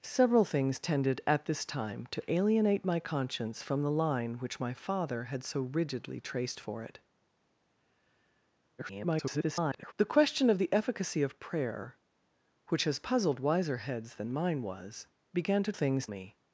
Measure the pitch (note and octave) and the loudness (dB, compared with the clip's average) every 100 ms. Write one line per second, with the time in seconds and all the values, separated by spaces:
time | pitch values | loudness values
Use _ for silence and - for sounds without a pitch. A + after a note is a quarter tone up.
0 | - - B3 A#3 G3 C#3+ C3+ C3 - C#3+ | -2 4 6 6 6 2 2 0 0 2
1 | C3+ B2+ - D3 - D3+ - C#3+ G#2+ A#2+ | 2 2 2 2 0 -4 -4 -4 -4 -6
2 | B2 - - E3+ G#3 A3 G#3+ G3+ F#3 E3+ | -6 -8 -2 2 4 4 4 2 2 -2
3 | - D3 B2+ - A2+ A2 - C#3 D3 D3+ | 0 -2 0 -2 -4 -6 -2 0 2 2
4 | D#3+ B2+ A#2 A#2+ B2 - A#2+ B2+ - G3 | 2 2 -2 -4 -6 -4 -4 -4 -4 -2
5 | D#3 A#2+ A#2+ C3+ - C#3+ B2+ D3+ D#3+ B2+ | 0 -4 -4 -6 -4 -4 -2 -2 -2 -4
6 | - B2+ - B2+ B2 - - A2 A2 - | -6 -10 -6 -4 -4 -6 -8 -8 -8 -14
7 | _ _ _ _ _ _ _ _ _ _ | _ _ _ _ _ _ _ _ _ _
8 | _ _ _ _ _ _ _ - - G2 | _ _ _ _ _ _ _ -12 -10 -4
9 | C3+ D#3 C3 D3 D#3 - D#3 C3 - - | 0 0 0 -2 -2 0 -2 -2 -10 -2
10 | G#2+ D4 D4+ - C4 F#3+ F#3+ G#3+ A3 - | 4 4 4 4 4 4 4 2 0 -4
11 | F#3+ D#3 C#3 - - E3 B2 A2 A2+ - | -4 0 -2 -2 -6 -2 -2 -4 -10 -14
12 | _ _ _ _ _ _ - D#3+ D#3+ C#3 | _ _ _ _ _ _ -2 0 0 -2
13 | - B3 F#3 B2 C3+ E3+ E3+ A#2+ A#2 A#2+ | 0 2 2 2 2 2 0 -2 -4 -6
14 | A2+ - A2 C3 F3 D3+ G#2+ F#2 F#2+ - | -6 -6 -4 0 0 0 -4 -6 -12 -14
15 | - _ _ F3 E3+ G3+ G3+ G3 C#3 C3+ | -18 _ _ -2 2 2 0 0 2 2
16 | A#2+ G2 F#2 _ _ | -2 -10 -12 _ _